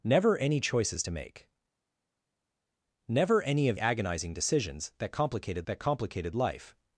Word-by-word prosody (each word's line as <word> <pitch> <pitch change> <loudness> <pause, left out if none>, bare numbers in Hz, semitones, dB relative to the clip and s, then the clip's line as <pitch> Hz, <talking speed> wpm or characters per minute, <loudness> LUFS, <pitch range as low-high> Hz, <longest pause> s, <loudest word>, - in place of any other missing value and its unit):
Never 225 -2 +5
any 145 +2 +1
choices 105 -8 +1
to 90 - -4
make, 85 -4 -11 1.6
never 185 - +4
any 140 -4 +2
of 110 - 0
agonizing 90 -7 -1
decisions 90 - -1
that - - -5
complicated 110 - -3
that - - -6
complicated 105 - -3
life. - - -3
115 Hz, 130 wpm, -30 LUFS, 90-145 Hz, 1.6 s, Never